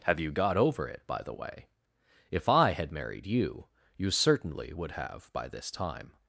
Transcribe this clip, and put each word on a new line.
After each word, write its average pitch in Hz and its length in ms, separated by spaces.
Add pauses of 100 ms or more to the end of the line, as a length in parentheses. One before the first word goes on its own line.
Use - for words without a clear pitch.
Have 85 140
you 80 120
got 92 260
over 117 300
it, - 180
by - 160
the - 120
way? - 340 (640)
If 90 180
I 139 220
had 80 200
married 60 360
you, 107 400 (300)
you 98 120
certainly - 640
would 82 200
have - 420
by 60 140
this 58 220
time." - 440 (160)